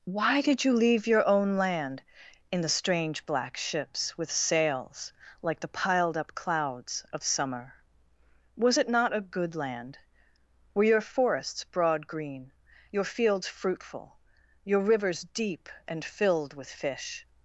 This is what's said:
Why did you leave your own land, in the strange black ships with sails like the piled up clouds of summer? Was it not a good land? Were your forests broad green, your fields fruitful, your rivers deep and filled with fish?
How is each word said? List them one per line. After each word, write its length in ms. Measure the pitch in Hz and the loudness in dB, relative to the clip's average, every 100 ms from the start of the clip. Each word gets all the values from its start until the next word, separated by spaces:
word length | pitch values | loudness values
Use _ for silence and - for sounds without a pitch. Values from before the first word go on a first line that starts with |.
Why 360 | - 196 220 277 | -8 0 2 4
did 240 | 285 269 | 4 4
you 80 | 269 | 4
leave 320 | 233 233 233 | 4 4 4
your 180 | 226 220 - | 4 4 6
own 300 | 202 196 190 | 4 4 2
land, 440 | 190 170 139 131 _ - - - _ | 2 0 -4 -8 _ -20 -20 -20 _
in 100 | 180 | -2
the 80 | 160 | 0
strange 540 | - - 170 160 151 - | 0 0 0 0 -4 -2
black 280 | 139 127 | -2 -2
ships 640 | - - 160 135 - - - | -8 -4 -4 -4 -6 -6 -6
with 140 | 160 | -4
sails 840 | - - 160 156 131 110 - - _ - - | -2 0 2 2 0 -6 -14 -16 _ -20 -6
like 160 | 170 156 | -4 -4
the 80 | 170 | -6
piled 500 | - 190 180 175 160 | -4 0 2 2 0
up 160 | 151 | -6
clouds 720 | - - 160 143 123 - - - | -8 -2 0 0 -4 -8 -10 -8
of 100 | 156 | -6
summer? 520 | - - 139 123 127 - _ _ _ _ _ _ _ - | -2 -2 -2 -6 -12 -20 _ _ _ _ _ _ _ 2
Was 220 | 240 247 | 2 4
it 100 | 233 | 2
not 260 | 240 240 | 2 2
a 60 | 214 | -2
good 360 | 190 185 175 | -4 -4 -4
land? 420 | 165 135 120 123 139 _ _ _ _ _ _ _ | -4 -6 -6 -10 -18 _ _ _ _ _ _ _
Were 120 | 202 | 2
your 160 | 220 220 | 4 4
forests 640 | 214 - 247 147 - - | 2 0 2 2 -4 -12
broad 420 | - 185 165 156 151 | -6 0 2 2 -4
green, 460 | 160 147 135 131 _ _ - _ | -8 -8 -10 -16 _ _ -20 _
your 120 | 202 | -4
fields 440 | 185 - 226 196 - | -4 2 2 2 -2
fruitful, 680 | - 190 185 - 117 - _ _ _ _ _ 196 | -4 -2 -2 -8 -16 -16 _ _ _ _ _ 0
your 140 | 202 | 2
rivers 420 | 196 220 196 165 - | 4 2 2 -4 -8
deep 380 | - 214 165 - - - | -4 -4 -4 -12 -18 -8
and 160 | 165 | -8
filled 480 | - - 202 165 143 | -8 0 2 2 -2
with 180 | 143 131 | -10 -14
fish? 560 | - 147 127 - - _ _ | -6 -6 -6 -10 -14 _ _